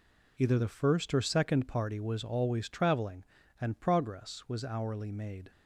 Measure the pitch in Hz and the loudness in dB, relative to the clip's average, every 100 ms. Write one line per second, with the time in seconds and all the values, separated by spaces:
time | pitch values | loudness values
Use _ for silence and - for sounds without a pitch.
0 | _ _ _ - 127 123 113 - 139 165 | _ _ _ -2 2 4 2 2 4 4
1 | - 139 - 160 156 143 127 120 107 104 | 2 0 2 0 4 2 2 -2 -2 -4
2 | 107 113 107 120 123 117 107 - 175 139 | -2 -4 -2 0 0 0 -4 0 2 2
3 | 104 90 - _ _ _ 120 110 - 175 | -2 -8 -18 _ _ _ -4 -2 2 2
4 | 117 95 110 - - 123 127 113 110 107 | 0 -8 -12 -16 -6 -6 -4 -4 -4 -4
5 | 104 104 107 95 92 _ | -6 -6 -8 -10 -14 _